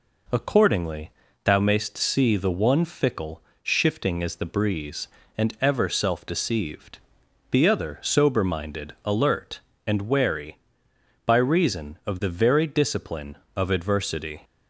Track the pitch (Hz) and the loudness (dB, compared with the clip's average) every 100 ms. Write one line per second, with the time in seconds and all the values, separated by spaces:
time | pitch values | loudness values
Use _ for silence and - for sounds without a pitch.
0 | _ _ - 120 - 208 208 95 82 78 | _ _ -4 -4 -2 -2 0 0 -4 -8
1 | 80 _ _ _ - 98 101 107 - - | -12 _ _ _ 0 2 4 0 -2 -6
2 | - - 127 104 95 90 113 143 170 - | -2 2 2 2 0 0 2 2 -2 -2
3 | 131 - 80 82 _ _ - - 160 - | -2 -2 -10 -10 _ _ -4 0 0 0
4 | 98 87 87 - 82 101 107 85 73 - | -2 0 -2 -4 -4 0 0 -2 -6 -10
5 | - - _ - 110 - 139 135 92 - | -14 -18 _ -2 -2 0 -2 0 -2 0
6 | 98 87 - - - 113 80 - - - | -2 -2 -6 -6 -2 -2 -2 -8 -18 -20
7 | _ _ _ _ _ 127 170 208 80 73 | _ _ _ _ _ 2 2 2 -4 -6
8 | - - 147 120 95 80 76 73 73 - | 0 4 4 4 0 0 -4 -8 -10 -8
9 | 107 104 143 101 - - _ _ - 104 | -2 0 0 0 -6 -16 _ _ -2 -2
10 | 101 139 117 78 76 - _ _ _ _ | 0 0 2 -2 -8 -16 _ _ _ _
11 | _ _ - 117 127 170 156 90 76 80 | _ _ 4 4 4 4 2 0 -8 -8
12 | - 92 98 87 117 147 160 147 143 92 | -6 -2 -2 2 4 4 2 0 0 -2
13 | - 80 73 73 _ - 92 92 90 101 | -4 -8 -8 -14 _ -4 0 0 2 0
14 | - 80 78 76 - _ | 0 -6 -6 -12 -16 _